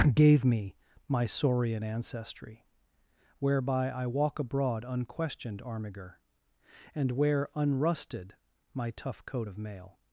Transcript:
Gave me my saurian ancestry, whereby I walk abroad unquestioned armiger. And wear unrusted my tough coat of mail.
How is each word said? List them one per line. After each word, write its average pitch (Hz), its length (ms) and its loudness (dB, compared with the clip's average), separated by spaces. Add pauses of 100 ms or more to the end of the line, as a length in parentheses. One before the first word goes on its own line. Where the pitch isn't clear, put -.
(140)
Gave 151 280 8
me 110 340 0 (300)
my 120 200 0
saurian 120 560 0
ancestry, 113 800 -8 (720)
whereby 135 540 2
I 127 160 -4
walk 143 320 0
abroad 127 440 0
unquestioned 123 800 -4
armiger. 101 580 -8 (760)
And 135 160 0
wear 143 440 2
unrusted 143 800 0 (400)
my 120 180 -4
tough - 360 -8
coat 117 200 -4
of 98 140 -8
mail. 98 400 -10 (140)